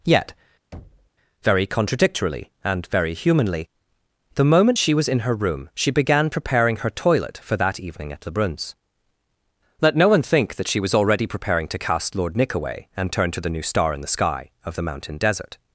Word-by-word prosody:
Yet, - - +3 1.1
very 95 0 +3
contradictorily 105 -1 0
and 95 -3 -3
very 85 -4 0
humanly, 95 - +1 0.7
the 140 - +3
moment 195 +11 +6
she 160 -8 +3
was 155 0 +2
in 130 -1 +1
her 120 +1 -1
room 80 -11 -4
she 140 - +1
began 145 +2 +3
preparing 120 -7 +1
her - - -3
toilet - - 0
for - - -2
that - - -1
evening 75 -5 -11
at 70 - -15
Lebrun's. 105 -8 -4 1.0
Let 155 -1 +4
no 175 +5 +7
one 210 -1 +5
think 145 - +1
that - - -5
she 105 - +1
was 95 -2 -2
already 105 +2 +3
preparing 90 -7 -2
to - - -5
cast 85 +3 -2
Lord 85 -3 -3
Nick 130 +1 +1
away - - -6
and 95 -2 -4
turn 90 -2 0
to 95 - -5
the 90 -1 -4
new 80 -1 -5
star 75 0 0
in 70 - -10
the 70 - -11
sky - - -1 0.2
of 85 - -8
the 85 - -5
mountain 75 -1 -8
desert. 105 +1 -1
100 Hz, 190 wpm, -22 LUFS, 85-135 Hz, 1.1 s, no